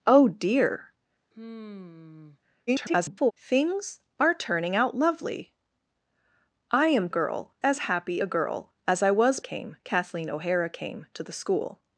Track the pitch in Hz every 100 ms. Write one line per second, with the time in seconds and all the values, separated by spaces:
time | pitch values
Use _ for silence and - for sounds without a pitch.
0 | - 269 254 165 175 262 196 - - _
1 | _ _ _ 220 226 226 214 196 180 165
2 | 160 156 151 143 _ _ - 262 - 175
3 | 170 - 262 - - 262 320 392 415 -
4 | _ _ 302 349 - 170 170 190 254 240
5 | 320 330 - - 180 _ _ _ _ _
6 | _ _ _ _ _ _ _ 254 320 269
7 | 180 170 156 - - _ 277 277 - 175
8 | 175 175 190 170 151 - - _ - 185
9 | 196 202 240 262 - 151 - 156 - 185
10 | 180 165 160 151 175 180 170 - - -
11 | 156 - - - - 190 - - _